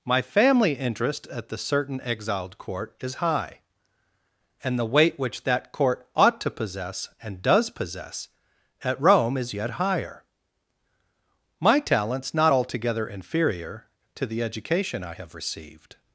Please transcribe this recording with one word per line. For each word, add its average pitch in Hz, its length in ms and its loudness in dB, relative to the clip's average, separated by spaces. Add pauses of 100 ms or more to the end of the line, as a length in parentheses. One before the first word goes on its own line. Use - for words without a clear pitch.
My 127 160 2
family 233 520 4
interest 127 540 -2
at - 220 -8
the 117 80 -6
certain 139 440 -2
exiled 104 560 -4
court 98 440 -8
is 127 140 -6
high, 156 440 -4 (1040)
and 123 140 0
the 120 80 0
weight 151 340 4
which 127 240 -4
that 127 280 0
court 127 440 0
ought 233 260 6
to 139 100 0
possess, 95 580 -6 (120)
and 98 200 -8
does 175 280 4
possess, - 600 -8 (540)
at 131 180 -2
Rome 139 360 6
is 123 180 -4
yet 104 180 -4
higher 170 520 -4 (1400)
my 226 180 6
talents 127 560 0
not 156 200 4
altogether 117 560 0
inferior 101 800 -4 (260)
to 127 140 -4
the 113 160 -2
education 113 600 -4
I 85 100 -10
have 82 200 -14
received. 80 640 -12 (180)